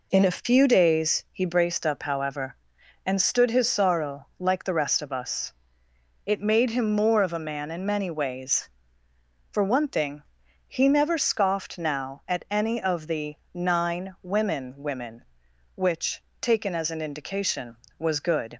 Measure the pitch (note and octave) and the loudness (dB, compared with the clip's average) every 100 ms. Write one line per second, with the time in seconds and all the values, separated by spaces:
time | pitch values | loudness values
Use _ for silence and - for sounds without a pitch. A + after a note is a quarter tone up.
0 | _ G3 F#3+ - - B3 C4+ G#3+ E3+ D#3+ | _ 4 4 0 2 4 6 6 6 4
1 | D#3 - _ - F#3 F3 F3 - D#3+ C#3+ | 0 -4 _ -4 0 2 2 0 -2 -2
2 | - C#3 C#3 C#3+ C3+ - _ _ - _ | -4 -2 -2 -4 -8 -10 _ _ -20 _
3 | - G3 - - A#3+ A#3+ A#3 - F#3+ E3+ | -4 0 0 2 4 4 0 2 2 2
4 | D3 C#3 - _ F#3 F#3+ - E3 C#3+ - | -2 -6 -16 _ -2 0 0 0 0 -2
5 | C#3+ C3 B2 - - _ _ _ _ _ | -4 -6 -6 -8 -8 _ _ _ _ _
6 | _ _ - G#3 G#3 A3 B3 A#3 G#3+ G#3 | _ _ -4 -2 2 2 2 0 0 2
7 | A3 A3 F#3 E3 D#3 D3 D3 E3+ F#3+ G#3 | 2 2 2 -2 -6 -6 -6 -6 -2 -2
8 | F#3+ D#3 C#3 B2+ C3 - - _ _ _ | 0 0 0 -2 -4 -4 -4 _ _ _
9 | _ _ _ _ _ G#3+ G3 C4 D4+ E3+ | _ _ _ _ _ -2 2 2 2 -2
10 | C#3+ D3 _ _ _ _ _ - C4+ C#4+ | -2 -6 _ _ _ _ _ 2 4 4
11 | D4 E4 - - F#3+ G3 - - E3 C#3 | 2 0 -2 0 0 0 -6 -4 -2 -2
12 | C3+ C#3 - F3+ - G#3 A3 A#3 F#3+ F3 | -4 -10 -6 -6 -2 -2 0 -2 -2 -2
13 | D#3 D#3+ D3+ D3 _ F3 F3+ F3 E3+ F3 | -2 -4 -4 -10 _ -4 0 2 0 -2
14 | F#3+ F#3 F3+ G#3 G#3+ D3+ B2+ C3+ C#3+ C3 | -8 -12 -2 0 0 -2 -6 -6 -6 -4
15 | A#2+ A#2 _ _ _ _ _ - F#3 E3 | -8 -12 _ _ _ _ _ -2 -2 0
16 | - - _ _ - A3+ G3 E3+ D#3+ D#3+ | -6 -8 _ _ 0 0 0 -2 -2 -4
17 | D#3 D3 - G3 G3 - A#2+ A2+ - _ | -6 -6 -6 -4 -4 -4 -10 -14 -20 _
18 | D#3+ D3 - D3+ A2+ | -2 -2 0 0 -2